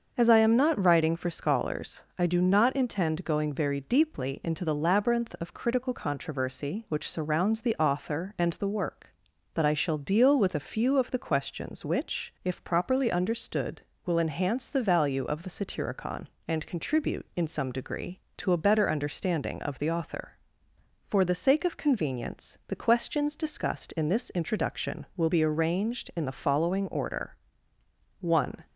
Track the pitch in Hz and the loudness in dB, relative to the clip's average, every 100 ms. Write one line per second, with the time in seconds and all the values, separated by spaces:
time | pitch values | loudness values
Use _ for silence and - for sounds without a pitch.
0 | _ - 233 226 220 233 302 - 180 170 | _ 2 6 6 6 4 4 4 4 6
1 | 160 165 175 - - 131 - 55 - - | 4 0 -2 -2 0 0 0 -4 -6 -12
2 | - - 175 175 180 196 240 269 247 - | -14 -2 2 4 4 6 4 2 -2 0
3 | 160 156 - 151 151 143 147 143 - 254 | 0 0 0 0 0 0 0 -2 2 2
4 | 311 - 135 - 170 160 160 147 165 196 | 2 0 -4 -4 -4 -2 0 2 2 2
5 | 214 240 233 - 170 - - 247 - - | 2 0 -2 -8 -10 -4 -2 -2 -2 -4
6 | 147 143 - 135 131 - 143 202 - 151 | -4 -4 -4 -2 -2 -2 -4 -6 -4 -4
7 | - - 151 156 202 220 240 - 151 143 | -4 -6 -2 0 2 0 -2 2 0 0
8 | - 151 190 - 175 - 202 208 156 _ | -4 -4 -4 0 -2 0 -4 -2 -4 _
9 | - _ _ _ _ - 151 151 - 156 | -20 _ _ _ _ 0 2 2 0 -2
10 | 139 202 262 285 190 - - 214 247 277 | 0 4 6 6 2 0 -4 -2 2 2
11 | 254 240 - 143 - - - - 147 190 | 0 -4 0 -2 -2 -10 -8 -6 -2 -2
12 | - - - _ 180 - - 175 175 262 | -2 -8 -10 _ -6 -6 -2 -2 0 0
13 | 262 180 185 233 - 151 123 165 _ _ | 2 0 0 -2 -2 -2 -4 -8 _ _
14 | - 170 160 147 185 254 - 269 208 175 | -2 0 0 0 0 0 -2 0 2 2
15 | 147 135 127 160 185 - 202 - 143 - | 2 0 -2 -4 -6 -6 -6 -4 -6 -6
16 | - - - _ - 160 - 170 - 311 | -6 -6 -10 _ -4 -4 -4 -8 0 0
17 | 165 85 - - 165 - 131 131 131 65 | 0 -4 -6 -4 -2 -2 -4 -4 -6 -6
18 | 71 185 _ - - 175 196 214 208 151 | -6 -10 _ -6 0 2 4 4 2 0
19 | 147 - 190 165 127 80 - 135 151 170 | -4 -2 -2 0 -2 -4 -6 -2 -2 -2
20 | - - - _ _ _ _ _ _ _ | -4 -10 -10 _ _ _ _ _ _ _
21 | _ 202 180 180 - 302 349 - 302 240 | _ 2 2 2 4 4 2 0 0 2
22 | 147 127 - - - - - - - 240 | 0 -2 -6 -8 -14 -18 -8 -2 2 2
23 | - 294 294 - 311 - 143 - - - | 2 -2 -2 -2 -6 -2 -4 -4 -6 -2
24 | 151 214 - 175 160 190 120 - - - | 0 0 -2 -4 -2 -2 -2 -2 -8 -8
25 | - - 160 165 156 151 160 180 220 247 | -10 -2 2 4 2 2 0 0 -2 -4
26 | - - 135 - - 143 170 190 196 147 | -6 -4 -4 -2 0 2 2 0 -2 -2
27 | - - - - _ _ _ _ _ _ | -2 -4 -8 -12 _ _ _ _ _ _
28 | _ _ 170 165 127 - - | _ _ 0 2 2 -6 -14